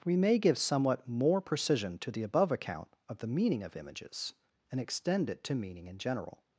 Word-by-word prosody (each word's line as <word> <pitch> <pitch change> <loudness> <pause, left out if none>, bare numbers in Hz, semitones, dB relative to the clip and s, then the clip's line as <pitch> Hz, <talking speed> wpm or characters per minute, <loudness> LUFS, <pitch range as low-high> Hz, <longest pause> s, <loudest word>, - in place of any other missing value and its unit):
We 175 -1 +2
may 205 +6 +5
give 205 - +5
somewhat 130 -2 +2
more 140 +11 +3
precision 145 - 0
to - - -6
the 110 0 -4
above 105 - +3
account - - -4 0.2
of - - -10
the 115 - -7
meaning 155 - +1
of 90 - -12
images, 75 -2 -8 0.4
and 130 - -2
extend 175 - 0
it - - -7
to 145 - -2
meaning 90 -7 -6
in 95 +2 -14
general. 120 -2 -5
130 Hz, 200 wpm, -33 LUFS, 105-170 Hz, 0.4 s, may